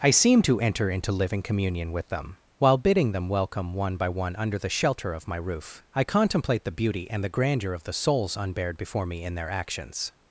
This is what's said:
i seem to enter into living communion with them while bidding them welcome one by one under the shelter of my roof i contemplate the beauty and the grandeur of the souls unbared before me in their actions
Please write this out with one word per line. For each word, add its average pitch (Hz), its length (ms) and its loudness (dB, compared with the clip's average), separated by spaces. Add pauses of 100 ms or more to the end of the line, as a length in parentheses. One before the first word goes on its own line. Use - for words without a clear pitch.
i 143 60 6
seem 240 340 8
to 123 160 4
enter 107 300 2
into 92 220 -2
living 95 320 0
communion 90 480 0
with 85 180 -4
them 80 280 -8 (200)
while 131 220 6
bidding 175 320 4
them 92 180 -2
welcome 95 460 -2
one 95 220 -2
by 90 120 0
one 90 260 -2
under 104 220 -2
the - 100 -4
shelter 127 460 0
of 82 140 -8
my 87 80 -4
roof 85 480 -8 (100)
i 135 100 2
contemplate 185 640 0
the 101 60 -4
beauty 98 400 -2
and 104 120 -2
the 98 60 -2
grandeur 127 440 0
of 87 100 -8
the 90 100 -6
souls 127 420 0
unbared 92 420 -4
before 95 280 -4
me 85 180 -6
in 87 120 -4
their 82 160 -6
actions - 600 -6 (200)